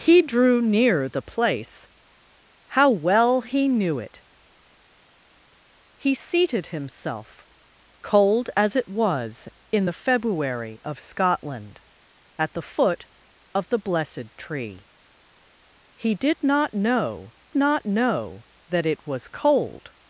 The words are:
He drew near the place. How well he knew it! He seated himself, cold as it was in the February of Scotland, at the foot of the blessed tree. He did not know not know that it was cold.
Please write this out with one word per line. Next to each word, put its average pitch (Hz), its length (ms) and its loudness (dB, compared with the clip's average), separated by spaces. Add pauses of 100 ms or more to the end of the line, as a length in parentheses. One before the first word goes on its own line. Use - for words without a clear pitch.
He 339 200 8
drew 247 400 2
near 208 440 2
the 131 140 -4
place. - 680 -4 (760)
How 277 240 4
well 226 520 2
he 277 260 -2
knew 196 320 0
it! - 240 -12 (1700)
He 277 160 0
seated 339 540 -2
himself, 139 800 -8 (560)
cold 208 520 4
as 208 200 2
it 262 120 0
was 170 600 -2 (220)
in 196 160 2
the 175 80 0
February 147 880 -2
of 147 160 -8
Scotland, 143 840 -4 (560)
at 156 180 -2
the 165 80 -6
foot - 440 0 (480)
of 196 140 -2
the 233 100 -2
blessed 160 580 -4
tree. 110 500 -10 (1080)
He 220 220 -2
did 294 260 0
not 285 320 0
know 156 600 -2 (200)
not 294 320 0
know 165 600 -2 (220)
that 165 180 0
it 156 180 -2
was 135 240 -6
cold. 160 600 0 (200)